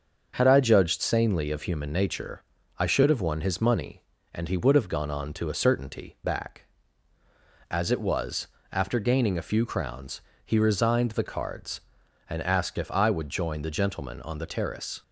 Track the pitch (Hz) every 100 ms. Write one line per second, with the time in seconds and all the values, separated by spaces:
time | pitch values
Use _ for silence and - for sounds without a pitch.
0 | _ _ _ - 131 139 123 104 87 -
1 | - 113 117 90 73 76 - 78 73 82
2 | 95 - - 101 _ _ _ - 92 -
3 | 143 135 87 78 90 87 113 107 55 -
4 | _ _ _ - 82 92 120 143 95 78
5 | 76 73 71 78 80 73 127 120 69 -
6 | - - - 78 - - _ _ _ _
7 | _ _ _ _ _ _ - 85 87 120
8 | 101 71 62 - - _ _ 95 95 120
9 | 107 131 117 87 - 107 117 - 65 62
10 | 67 - _ _ - 110 110 101 113 120
11 | 120 110 104 - 50 - - - _ _
12 | _ _ _ 82 82 92 - - 80 92
13 | 110 87 73 - 85 76 78 78 98 -
14 | 65 64 71 78 80 - 90 - - -
15 | _